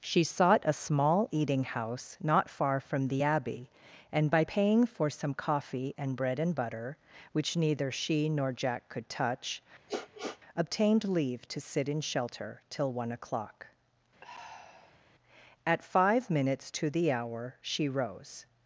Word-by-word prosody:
She 175 - +4
sought 185 +6 +5
a 155 - +4
small 155 - +3
eating 145 -3 +1
house 120 0 -6
not 155 +5 +4
far 135 -3 0
from 135 0 -2
the 135 +2 0
Abbey, 135 -5 0 0.4
and 155 -1 +3
by 160 -1 +6
paying 210 +7 +4
for 170 -10 -1
some 145 +1 -4
coffee 140 -2 -3
and 135 -3 -4
bread 130 +2 -1
and 175 +2 +1
butter, 125 0 -5 0.3
which 155 +1 0
neither 150 -5 +1
she 155 +4 +1
nor 140 -4 0
Jack 125 0 -3
could - - -9
touch, - - -3 0.9
obtained 210 +6 +3
leave 135 - -1
to 150 - -6
sit 145 0 -3
in 150 +2 -1
shelter 120 -5 -4
till 140 -3 -2
one 120 -1 -4
o'clock. 120 - -7 2.0
At 165 0 +2
five 200 +3 +4
minutes 135 -3 0
to 155 - -1
the 165 -1 +2
hour 120 +1 -4
she 155 -3 0
rose 130 -7 -5
145 Hz, 145 wpm, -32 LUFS, 130-160 Hz, 2.0 s, by